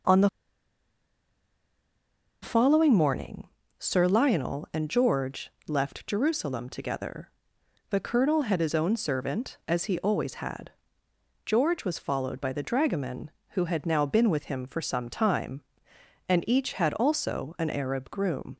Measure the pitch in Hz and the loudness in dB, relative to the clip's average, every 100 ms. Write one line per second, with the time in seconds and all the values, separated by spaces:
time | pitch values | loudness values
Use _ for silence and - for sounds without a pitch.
0 | - 190 196 _ _ _ _ _ _ _ | 6 6 4 _ _ _ _ _ _ _
1 | _ _ _ _ _ _ _ _ _ _ | _ _ _ _ _ _ _ _ _ _
2 | _ _ _ _ - 226 262 311 320 202 | _ _ _ _ -2 2 6 6 6 6
3 | 151 131 67 - - _ _ _ - 185 | 4 0 -6 -12 -14 _ _ _ 0 2
4 | 180 202 285 180 131 147 - 156 156 240 | 4 4 4 2 0 -6 -4 -4 0 2
5 | 254 139 135 139 - _ - 147 135 - | 2 2 -2 -6 -14 _ -4 -2 -2 -6
6 | - 208 294 311 147 123 123 - 127 113 | -6 -2 0 -2 -4 -6 -6 -8 -6 -6
7 | - - 165 _ _ _ _ _ _ 196 | -6 -8 -14 _ _ _ _ _ _ -4
8 | - 240 269 311 240 180 160 156 165 226 | 0 2 2 2 2 0 2 2 2 0
9 | - 131 131 165 262 - - 165 - 185 | 0 -2 -2 -4 -6 -12 -2 -2 0 -2
10 | 208 196 135 - 131 - - _ _ _ | 0 0 -2 -6 -8 -8 -14 _ _ _
11 | _ _ _ _ - 220 302 339 185 - | _ _ _ _ 0 2 2 0 -2 -4
12 | - 135 131 135 135 143 139 247 302 165 | -2 -2 -2 -4 -4 -4 -2 0 0 0
13 | 127 127 147 _ _ - 170 165 165 156 | -4 -8 -12 _ _ -4 -2 -2 0 0
14 | 147 - 233 151 - 135 127 - - 127 | 4 4 4 2 -2 -6 -4 -6 -4 -4
15 | 120 - 202 127 85 139 _ _ _ - | -4 -2 0 0 -2 -10 _ _ _ -20
16 | - _ - 180 - 254 262 - 165 - | -20 _ 0 0 2 0 0 -2 0 2
17 | 262 - - - 135 - 160 143 131 135 | 0 0 -2 -4 -6 -4 -2 -2 -2 -4
18 | 131 - 196 143 - | -6 -2 -2 -2 -6